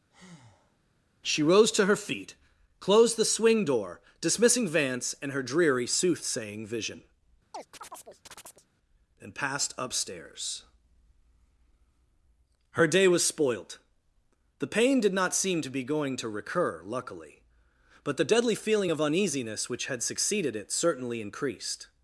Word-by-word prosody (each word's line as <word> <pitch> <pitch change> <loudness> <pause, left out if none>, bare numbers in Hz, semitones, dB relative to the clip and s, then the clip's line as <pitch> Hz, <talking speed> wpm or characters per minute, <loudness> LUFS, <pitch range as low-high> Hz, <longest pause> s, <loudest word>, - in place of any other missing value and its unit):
She 155 - +1
rose 205 +8 +7
to 215 -3 +3
her 210 -1 +4
feet, 100 - -8 0.5
closed 225 +4 +5
the 215 - +2
swing 220 0 +4
door, - - -3 0.2
dismissing 230 +7 +4
Vance 130 -7 -1
and 140 -1 -6
her 140 -1 -3
dreary 130 -2 +1
soothsaying 110 - -1
vision, 110 -2 -7 2.2
and - - -18
passed - - -2
upstairs. - - -5 2.1
Her 165 - +4
day 185 +4 +5
was 170 -1 +4
spoilt. - - -1 0.8
The - - -5
pain 250 +4 +3
did 210 -4 +2
not 185 -2 0
seem 180 -4 +1
to 135 - -8
be 135 -1 -5
going 145 -1 -3
to 120 -3 -6
recur, 105 -1 -4
luckily, - - -11 0.6
but 145 - -5
the 165 - +3
deadly 225 +1 +2
feeling 205 -5 0
of 155 -2 -2
uneasiness 150 - -1
which 120 - -5
had 125 -3 -5
succeeded 200 - 0
it 105 -2 -10
certainly 125 -9 -1
increased. 100 -1 -7
165 Hz, 125 wpm, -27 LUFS, 125-205 Hz, 2.2 s, rose